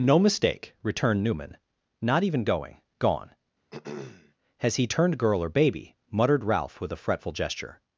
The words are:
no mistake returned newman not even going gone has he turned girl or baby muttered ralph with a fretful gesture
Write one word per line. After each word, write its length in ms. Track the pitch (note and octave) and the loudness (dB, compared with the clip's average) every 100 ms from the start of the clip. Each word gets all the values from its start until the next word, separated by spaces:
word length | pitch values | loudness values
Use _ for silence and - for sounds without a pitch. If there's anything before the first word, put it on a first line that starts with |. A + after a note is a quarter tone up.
no 140 | C3 D#3 | 6 6
mistake 560 | G3+ - G2 - - _ | 4 2 -2 -2 -14 _
returned 420 | A2 - B2+ G#2 | -6 0 0 2
newman 340 | G#2+ D#2+ C#2+ - _ _ _ _ | 0 -2 -8 -16 _ _ _ _
not 220 | A2+ D3 | 0 0
even 200 | G3 D3 | 2 0
going 380 | G#2+ F2 C#2+ - _ _ | 0 -2 -4 -16 _ _
gone 380 | A2+ D2 G1+ _ _ _ _ - - D2 C2 - _ _ _ _ | -2 -2 -8 _ _ _ _ -18 -14 -14 -14 -20 _ _ _ _
has 180 | B2 - | -2 0
he 100 | |
turned 340 | A#2+ - F3+ C#3 | -2 2 0 2
girl 240 | A2+ G2 | 2 2
or 60 | E2 | 0
baby 480 | C3+ D3+ E2 - _ _ | 2 2 0 -14 _ _
muttered 360 | G2+ B2 C#3+ | 0 2 2
ralph 360 | G#2 G2 C#2 - | 2 -2 -2 -8
with 120 | F2+ | -10
a 40 | - | -6
fretful 360 | - F2+ - | -4 -2 -4
gesture 480 | D#2+ D#2 - - - _ | -4 -6 -6 -12 -16 _